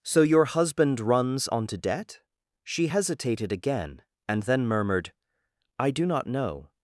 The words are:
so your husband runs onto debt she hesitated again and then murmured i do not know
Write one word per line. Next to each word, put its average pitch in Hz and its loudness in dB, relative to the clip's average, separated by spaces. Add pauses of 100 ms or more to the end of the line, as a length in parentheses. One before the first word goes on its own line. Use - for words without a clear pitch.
so - 4
your 156 6
husband 151 0
runs 127 0
onto 110 -4
debt 101 -6 (420)
she 165 -2
hesitated 135 -2
again 90 -4 (240)
and 107 0
then 123 2
murmured 101 0 (680)
i 135 2
do 156 -2
not 165 -2
know 101 -4 (140)